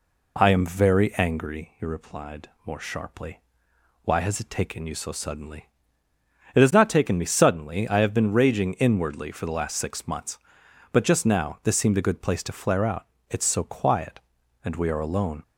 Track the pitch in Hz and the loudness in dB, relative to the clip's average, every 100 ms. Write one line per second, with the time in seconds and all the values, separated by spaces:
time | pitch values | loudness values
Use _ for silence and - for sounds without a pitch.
0 | _ _ _ - 101 92 87 92 98 92 | _ _ _ 2 4 4 2 2 4 4
1 | 104 - 87 80 78 78 80 _ 82 78 | 2 0 -2 -2 -6 -10 -14 _ -8 -8
2 | - 76 73 76 - _ - 73 - 85 | -10 -14 -12 -14 -18 _ -10 -10 -8 -10
3 | - - 82 - _ _ _ _ _ _ | -10 -12 -14 -14 _ _ _ _ _ _
4 | - 82 90 104 110 - - - 80 78 | 0 2 0 -4 -6 -4 -4 -6 -10 -8
5 | - 76 - 73 73 76 _ _ _ _ | -8 -8 -8 -10 -12 -16 _ _ _ _
6 | _ _ _ _ - - 131 202 214 160 | _ _ _ _ 0 4 6 6 6 2
7 | - 90 85 - 156 87 73 85 110 101 | 2 0 0 4 4 4 -6 -6 0 2
8 | 107 110 107 107 135 107 92 92 131 104 | 2 2 2 4 4 2 -2 2 2 2
9 | 80 71 76 - 82 80 76 - 76 - | 0 -6 -12 -8 -6 -4 -4 -6 -6 -8
10 | - 73 - - _ _ _ _ _ 120 | -8 -8 -8 -16 _ _ _ _ _ 0
11 | 110 170 113 101 73 - - - 110 98 | 2 2 2 2 0 -4 -2 0 2 2
12 | 95 85 - 87 - - - 95 110 87 | 0 -2 -2 -4 -4 -6 -2 0 0 -4
13 | _ _ _ 92 - - 82 - 135 110 | _ _ _ -4 -2 -2 -4 -2 0 0
14 | 80 - _ _ _ _ - 82 85 78 | -2 -14 _ _ _ _ -8 -2 -2 0
15 | 78 95 95 73 - | -2 -2 -2 -6 -14